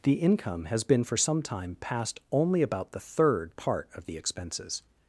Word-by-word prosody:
The 140 - +6
income 165 - +1
has 110 +7 -1
been 120 +1 +5
for 120 -1 -3
some 155 +4 +4
time 95 -11 -7
past 115 +4 -4
only 165 +5 +4
about 95 -10 -1
the - - -8
third 150 - +2
part - - -3
of - - -14
the 80 - -9
expenses. 85 +1 -4
120 Hz, 190 wpm, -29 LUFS, -, -, The